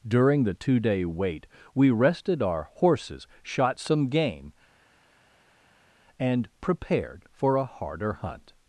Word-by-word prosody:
During 130 +5 +4
the 100 -5 0
two 125 - +1
day' 100 -6 0
wait 85 -1 -4 0.3
we 135 +1 +6
rested 140 - +2
our 80 -5 -2
Horses, 65 - +1
shot - - 0
some 150 -4 +1
game, 90 - -1 1.7
and 125 -5 0
prepared - - -3
for 135 -1 +1
a 135 - +1
harder 105 -4 -6
hunt. - - -12
120 Hz, 125 wpm, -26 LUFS, 95-135 Hz, 1.7 s, we